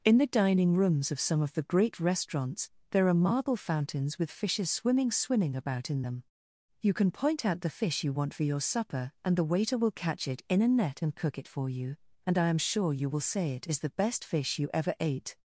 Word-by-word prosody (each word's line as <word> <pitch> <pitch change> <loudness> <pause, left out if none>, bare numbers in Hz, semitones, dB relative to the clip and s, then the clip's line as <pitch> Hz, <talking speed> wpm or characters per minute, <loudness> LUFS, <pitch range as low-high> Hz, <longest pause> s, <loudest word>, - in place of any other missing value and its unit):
In 220 +2 +8
the 280 - +6
dining 190 -8 +4
rooms 170 -7 +3
of 145 - -3
some 155 0 +2
of 145 -1 -4
the 160 - -1
great 180 +10 +1
restaurants 165 -3 -1 0.2
there 190 -2 +4
are 175 0 +5
marble 260 +5 +1
fountains 150 -6 -3
with 170 -4 -2
fishes 200 -3 -1
swimming 250 +6 +2
swimming 200 - +1
about 130 +1 -5
in 135 -3 -1
them. 125 0 -6 0.6
You 205 -2 +4
can 190 -1 +2
point 290 - -1
out 175 -2 -1
the 165 - -1
fish 190 - -1
you 145 -3 -1
want 145 0 -3
for - - -6
your 145 -1 0
supper, 140 - -2
and 180 -1 +2
the 175 -2 +2
waiter 210 +10 +1
will 230 -2 +2
catch 165 -4 -3
it 130 -2 -5
in 185 +3 +4
a 235 - +4
net 215 - +2
and 155 -2 -1
cook 150 -4 -4
it 135 - -9
for 135 -2 -5
you, 130 +2 -6 0.3
and 180 -1 +2
I 170 - +3
am 165 -1 +2
sure 175 +1 +1
you 140 0 -2
will 150 +1 -3
say 170 -8 -1
it 125 - -10
is 155 -3 0
the 150 -1 -5
best 215 +5 0
fish 150 -3 -1
you 145 -1 -1
ever 160 +3 0
ate. 150 -5 -3
165 Hz, 235 wpm, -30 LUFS, 145-200 Hz, 0.6 s, In